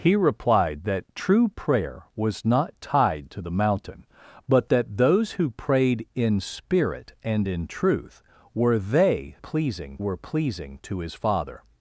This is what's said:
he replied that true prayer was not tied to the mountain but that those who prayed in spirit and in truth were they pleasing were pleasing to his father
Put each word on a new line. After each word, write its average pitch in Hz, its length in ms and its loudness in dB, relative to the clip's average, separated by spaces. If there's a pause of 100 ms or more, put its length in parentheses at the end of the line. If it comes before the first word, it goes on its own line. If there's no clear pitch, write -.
he 180 140 6
replied 104 680 2
that 98 280 -4
true 220 360 2
prayer 92 560 -2 (100)
was 110 280 -2
not 127 380 2
tied 85 480 0
to - 100 -12
the 87 120 -8
mountain 101 560 -2 (420)
but 127 200 4
that 120 280 0
those 175 360 2
who 156 180 -2
prayed 131 640 0
in 110 240 2
spirit 101 760 -4 (100)
and 107 240 -2
in 85 220 -4
truth - 540 -2 (320)
were 117 240 2
they 104 580 0
pleasing 92 640 -6
were 95 200 -4
pleasing 87 680 -6
to - 160 -6
his 82 160 -6
father 82 480 -4 (180)